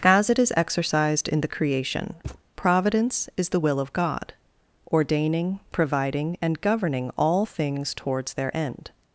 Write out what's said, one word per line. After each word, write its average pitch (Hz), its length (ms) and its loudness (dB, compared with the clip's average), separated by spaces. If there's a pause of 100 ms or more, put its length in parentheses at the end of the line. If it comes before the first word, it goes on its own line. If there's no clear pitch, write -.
As 196 280 6
it 247 100 4
is 240 160 2
exercised 156 720 0
in 151 140 2
the 156 60 0
creation, - 680 -2 (400)
providence 202 800 2
is 180 140 -2
the 180 100 2
will 147 180 2
of 135 140 -4
God, 170 420 -4 (560)
ordaining, 160 720 2 (140)
providing, 147 680 0
and 160 200 -2
governing 165 560 0
all 175 280 2
things 143 480 -4
towards 131 420 -4
their 135 200 -4
end. 151 360 -4 (240)